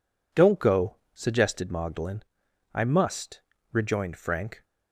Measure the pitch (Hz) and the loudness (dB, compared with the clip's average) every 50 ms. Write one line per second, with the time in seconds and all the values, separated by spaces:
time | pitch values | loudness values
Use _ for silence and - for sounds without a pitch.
0 | _ _ _ _ _ _ _ - 170 208 202 - - 113 95 95 90 110 _ _ | _ _ _ _ _ _ _ 6 6 6 6 4 2 2 4 4 0 -2 _ _
1 | _ _ _ - - 123 110 120 107 98 - - 92 92 90 82 82 82 80 - | _ _ _ -6 -6 -2 2 2 2 2 0 -8 -8 -6 -6 -6 -6 -6 -6 -6
2 | 80 90 98 107 - _ _ _ _ _ _ _ _ _ - - 113 123 143 180 | -6 -6 -8 -10 -12 _ _ _ _ _ _ _ _ _ -4 -2 0 2 2 0
3 | 180 - - - - - - _ _ _ _ _ _ _ - 113 110 110 110 104 | 0 0 -4 -10 -12 -14 -18 _ _ _ _ _ _ _ -4 -2 -2 0 -2 -4
4 | 98 87 80 - - - 85 82 95 110 - - _ _ _ _ _ _ | -4 -6 -10 -10 -6 -4 -4 -4 -4 -10 -12 -16 _ _ _ _ _ _